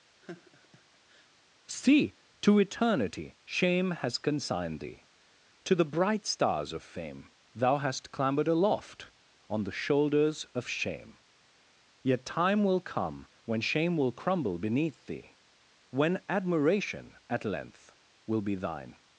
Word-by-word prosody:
See! 290 +4 +4 0.3
to 205 0 +7
eternity 230 +3 0
shame 180 0 +2
has 125 -7 -3
consigned 90 - -3
thee! - - -13 0.6
To 190 - +4
the 170 -2 +3
bright 190 +8 0
stars - - 0
of - - -8
fame 75 -5 -12 0.2
Thou 125 +5 +3
hast 135 -1 -4
clambered 140 +2 0
aloft, 165 +5 +1 0.4
on 105 0 -2
the 100 - -6
shoulders 150 +3 +2
of 125 -1 -5
shame! - - -4 0.9
Yet 130 -1 0
time 195 +5 +2
will 185 -2 +3
come 70 - -6 0.2
when 115 0 -1
shame 160 +9 +1
will 130 -5 +1
crumble 160 - -1
beneath 125 - -2
thee, - - -12 0.5
When 155 +9 +1
admiration 175 - 0
at - - -3
length - - -8 0.3
will 110 -1 -1
be 100 -1 -2
thine! 75 -10 -8
150 Hz, 120 wpm, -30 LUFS, 115-180 Hz, 0.9 s, to